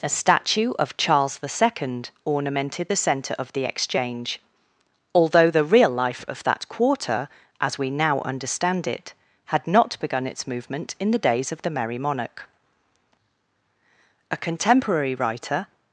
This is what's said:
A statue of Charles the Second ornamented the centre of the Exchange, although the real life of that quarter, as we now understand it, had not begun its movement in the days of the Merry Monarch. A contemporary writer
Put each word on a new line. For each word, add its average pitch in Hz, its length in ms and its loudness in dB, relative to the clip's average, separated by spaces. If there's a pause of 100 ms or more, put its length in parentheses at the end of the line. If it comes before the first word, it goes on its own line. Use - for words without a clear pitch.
A 151 60 -4
statue - 680 2
of - 180 -2
Charles 139 400 2
the 143 120 -8
Second 127 600 -2 (160)
ornamented 143 640 -2
the 202 80 -2
centre 135 420 -2
of 131 140 -6
the 135 140 -2
Exchange, 123 760 -4 (720)
although 165 380 6
the 156 140 4
real 202 240 6
life 123 400 -2
of 131 160 -10
that - 240 -2
quarter, 143 580 0 (320)
as 139 180 -2
we 135 140 -2
now 143 300 0
understand 156 680 -2
it, - 260 -8 (340)
had - 200 -2
not 226 320 2
begun 131 260 -4
its - 220 -10
movement 135 540 -8
in 202 100 0
the 233 80 2
days 127 320 2
of 160 120 -8
the 175 60 -2
Merry 120 300 -4
Monarch. 135 480 -6 (1800)
A 175 60 -4
contemporary 165 760 2
writer 127 520 -4 (260)